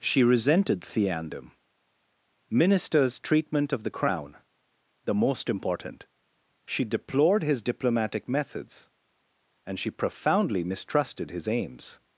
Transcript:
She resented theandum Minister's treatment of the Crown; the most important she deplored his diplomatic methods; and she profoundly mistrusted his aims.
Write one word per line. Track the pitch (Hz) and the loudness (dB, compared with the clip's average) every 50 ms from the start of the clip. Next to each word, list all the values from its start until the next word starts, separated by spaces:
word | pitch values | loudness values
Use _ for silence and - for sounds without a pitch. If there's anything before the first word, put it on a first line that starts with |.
| - | -4
She | - - 135 123 | 0 4 4 6
resented | 120 123 117 110 135 156 190 202 - 104 90 | 6 6 4 4 4 4 4 4 2 0 -2
theandum | - - - 113 101 95 87 80 80 78 76 69 67 - _ _ _ _ _ _ _ _ _ _ _ _ _ _ _ _ _ _ _ _ | -2 -4 -2 0 0 0 0 -4 -6 -8 -10 -12 -12 -16 _ _ _ _ _ _ _ _ _ _ _ _ _ _ _ _ _ _ _ _
Minister's | 110 120 165 190 202 180 - - - 151 135 127 - - | 2 2 4 4 4 2 2 2 4 4 4 2 0 -4
treatment | - - 151 156 151 _ 160 147 147 139 | 0 2 2 2 2 _ -2 -2 0 0
of | 143 113 107 | -2 -4 -4
the | 110 | -6
Crown; | - - - 120 92 80 73 71 71 - _ _ _ _ _ _ _ _ _ _ _ _ _ | -4 -2 -2 -2 -2 -2 -6 -10 -16 -20 _ _ _ _ _ _ _ _ _ _ _ _ _
the | - | -2
most | 104 101 113 131 135 - - - | 0 2 2 2 0 0 -2 -2
important | 110 95 - 95 90 - - 64 - - - _ _ _ _ _ _ _ _ _ _ _ _ | -2 -2 -2 -2 -4 -2 -6 -12 -14 -14 -20 _ _ _ _ _ _ _ _ _ _ _ _
she | - - - 131 | -8 -4 -4 -2
deplored | 107 113 107 _ - - 135 147 170 202 214 | -2 -2 -4 _ -2 0 2 4 4 4 2
his | 165 143 147 120 | 2 0 -2 0
diplomatic | 104 120 117 _ - 123 117 117 110 104 - 104 - - | 0 -4 -4 _ 0 0 2 2 0 0 -4 -6 -4 -2
methods; | 127 147 143 - - 80 65 - - - - _ _ _ _ _ _ _ _ _ _ _ _ _ _ _ _ | -4 -4 -4 -4 -8 -10 -10 -10 -14 -18 -18 _ _ _ _ _ _ _ _ _ _ _ _ _ _ _ _
and | 95 98 | -10 -8
she | 92 - 110 | -6 -6 -6
profoundly | - - - 95 - - - 151 170 208 208 143 107 92 | -4 -2 -4 -2 -2 -2 0 2 2 2 0 0 0 -2
mistrusted | 85 87 95 - - - - 147 147 - - - 87 76 | -2 -2 -4 -6 -6 0 0 0 0 0 -6 -8 -8 -6
his | 87 87 78 110 | -6 -6 -2 -2
aims. | 113 120 95 69 64 - - - - - _ _ _ | -2 -2 -2 -6 -8 -10 -12 -12 -12 -14 _ _ _